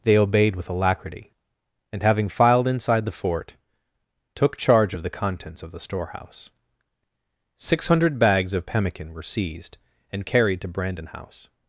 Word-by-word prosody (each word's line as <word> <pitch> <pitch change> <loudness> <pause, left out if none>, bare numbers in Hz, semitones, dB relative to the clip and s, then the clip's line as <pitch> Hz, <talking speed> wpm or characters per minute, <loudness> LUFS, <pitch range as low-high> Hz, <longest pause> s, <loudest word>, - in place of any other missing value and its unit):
They 110 -3 +6
obeyed 105 0 +3
with 90 0 -10
alacrity, 95 +1 -3 0.6
and 105 - -8
having 110 -1 +2
filed 120 +7 +5
inside 115 -3 0
the 110 - -4
fort, 85 -2 -5 0.8
took - - 0
charge 110 -5 +4
of 90 -3 -8
the - - -4
contents 95 -3 -7
of - - -14
the - - -13
storehouse. - - -10 1.1
Six 165 - 0
hundred 170 -4 +3
bags 95 -4 +3
of 90 -2 -3
pemmican 90 -7 -4
were 80 0 -13
seized 85 -6 -7 0.3
and 100 0 -7
carried 105 -5 +2
to 95 - -7
Brandon 90 -2 -6
House. - - -17
100 Hz, 155 wpm, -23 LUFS, 90-115 Hz, 1.1 s, They